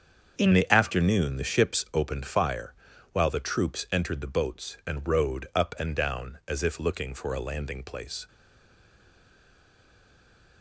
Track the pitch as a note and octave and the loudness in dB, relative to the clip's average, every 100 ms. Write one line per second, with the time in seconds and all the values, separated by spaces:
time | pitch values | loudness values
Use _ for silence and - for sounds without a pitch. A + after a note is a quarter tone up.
0 | _ _ _ - G3 F#2 - A2 A2 F2+ | _ _ _ 2 6 6 6 4 6 2
1 | F2 G#2+ D2 C2+ C2+ - A2 - - D#2 | 4 4 2 -2 0 2 2 2 -2 0
2 | D2+ C#2 C2+ G#2 D#2 A#1+ A1 - - - | 0 -4 0 0 2 -2 -8 -16 -20 -20
3 | - - D#2 C#2+ - - F2 - - F#2 | -6 2 2 2 -2 0 0 -2 -2 -2
4 | E2+ D2+ C2+ E2 C#2 - - - - D2+ | 0 -4 -2 -2 -2 -4 -14 -12 -8 -6
5 | D2 D#2+ C#2+ C2 - F2+ F2 - E2 D2 | 2 2 2 -2 -2 0 0 -2 -2 0
6 | C#2+ B1 C2 C2+ - C#2+ E2 - E2 - | -2 -4 -8 -14 -8 -2 -2 -2 -4 -4
7 | C2 C2 C#2 C2 B1+ D2 C#2+ C2+ B1+ B1+ | -8 -8 -6 -4 -4 -6 -6 -8 -10 -12
8 | - - - _ _ _ _ _ _ _ | -10 -12 -14 _ _ _ _ _ _ _
9 | _ _ _ _ _ _ _ _ _ _ | _ _ _ _ _ _ _ _ _ _
10 | _ _ _ _ _ - | _ _ _ _ _ -20